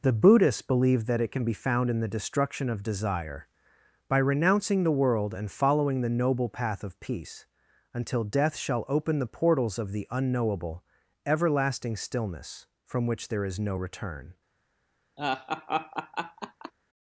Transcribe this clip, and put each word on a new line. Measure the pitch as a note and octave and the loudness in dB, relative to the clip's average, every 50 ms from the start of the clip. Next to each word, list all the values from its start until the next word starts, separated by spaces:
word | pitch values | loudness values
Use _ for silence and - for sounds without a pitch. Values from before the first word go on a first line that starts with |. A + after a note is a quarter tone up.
| - | 2
The | C3+ A#2+ | 2 2
Buddhists | G#2+ A2 F#3+ A3+ A3+ F#3+ C#3+ - - - | 8 10 10 10 10 8 4 2 -2 -2
believe | - C3 B2 B2+ C3 B2+ A#2+ A2 | 0 2 4 6 4 4 4 2
that | A#2 A#2+ A2+ | 0 0 0
it | A#2 A2 | 0 -2
can | - C3 A#2+ | -2 -2 -2
be | A2+ G#2+ | -2 -2
found | - - C3+ A#2+ B2 B2 A#2+ | -2 -2 0 0 2 2 2
in | A#2 A2+ | 0 0
the | A2+ | -2
destruction | G#2 A2 G#2+ - - - C#3+ C#3 - - - C#3 B2 | -2 -2 -4 -6 -2 0 0 0 0 -2 -6 -4 -4
of | A#2 G2+ | -4 -4
desire, | G2+ A2+ G#2 F#2+ G#2+ G2+ F#2 F2 E2 D#2 C#2+ D2 - _ _ _ _ _ _ _ _ _ _ _ _ | -4 -4 -4 -2 -2 -2 -2 -2 -4 -6 -8 -10 -12 _ _ _ _ _ _ _ _ _ _ _ _
by | _ C3+ | _ 2
renouncing | C3+ C3+ C3+ C#3 C#3+ D#3+ F3+ G3+ G#3 - - G3+ F#3+ F3+ | 2 2 2 2 2 4 4 2 2 2 0 0 2 2
the | E3 D3+ C3+ | 2 2 4
world | C#3 B2+ A#2 G#2+ G#2 G#2 G2+ | 4 4 2 2 0 -2 -4
and | F#2 G#2+ G2+ | -6 -8 -8
following | - - C#3 C3+ D3 D3+ D3 C#3+ C3+ C3 | -2 0 2 2 4 2 2 0 0 0
the | B2 A#2 | 0 0
noble | A#2+ A#2+ B2 C3 C3 A#2+ B2 A2+ | 0 2 2 2 2 0 -2 -4
path | - - B2 A2 G2+ - - | -2 -4 -4 -4 -4 -4 -8
of | G2 - _ | -10 -10 _
peace | - - B2 F2 D2+ - - - - _ _ _ _ _ _ _ _ _ - | -8 -6 -6 -6 -6 -10 -16 -20 -20 _ _ _ _ _ _ _ _ _ -6
until | A#2+ A#2 - - A#2+ A2 | -6 -4 -2 -2 -2 -2
death | G#2 - C#3 C#3+ D#3 - | 0 0 2 2 2 0
shall | - - - B2+ A#2+ - | -4 -4 -2 -2 -2 -2
open | - C3+ D3+ - D#3+ D#3 D3 | -2 -2 -2 0 0 0 0
the | C3 | -2
portals | A2 - - E3 E3+ E3 C3+ A#2+ A2 - | -4 -4 0 2 2 4 4 2 -2 -2
of | - G#2+ G2 | -4 -4 -4
the | G2 G#2 - _ | -4 -6 -4 _
unknowable, | A#2+ B2+ C3 C3 B2+ B2 A#2 A2 G#2 F2 F2 E2 D#2+ E2+ _ _ _ _ _ _ _ _ _ | -4 -2 -2 0 0 0 0 0 -2 -2 -4 -8 -8 -10 _ _ _ _ _ _ _ _ _
everlasting | C#3+ D#3 D#3 E3+ E3 D3 C#3+ C3+ C#3 B2+ - - A#2+ A2+ | -2 0 2 2 2 2 2 0 0 -2 -4 -6 -6 -6
stillness | G2+ - - - B2 A2+ G2+ E2+ C2+ B1+ - - - - _ _ _ _ | -6 -6 -6 -4 -4 -4 -4 -6 -8 -12 -14 -16 -18 -20 _ _ _ _
from | _ - B2+ A#2+ | _ -4 -2 0
which | A#2 A#2 - - | 0 -2 -4 -4
there | - A2+ G#2 G2+ | -6 -4 -2 -2
is | G2 F#2 F#2+ | -2 -2 -2
no | G#2+ G#2 F#2+ | -2 -2 -2
return. | F#2 F#2 F2+ - - A#2 F#2 D#2 C#2 B1+ D#2+ F2 _ _ _ _ _ _ _ _ _ _ _ _ _ _ _ _ - D3 C#3 C3 - - - D#3 D#3 - - - D#3+ - - - - - - - - E3+ - - - - - _ _ - - _ _ _ _ _ _ | -2 -4 -6 -8 -8 -8 -8 -8 -10 -12 -16 -20 _ _ _ _ _ _ _ _ _ _ _ _ _ _ _ _ -6 -4 -4 -4 -4 -6 -8 -8 -8 -6 -4 -4 -4 -4 -6 -10 -10 -10 -6 -10 -10 -10 -10 -14 -16 -18 -18 _ _ -20 -20 _ _ _ _ _ _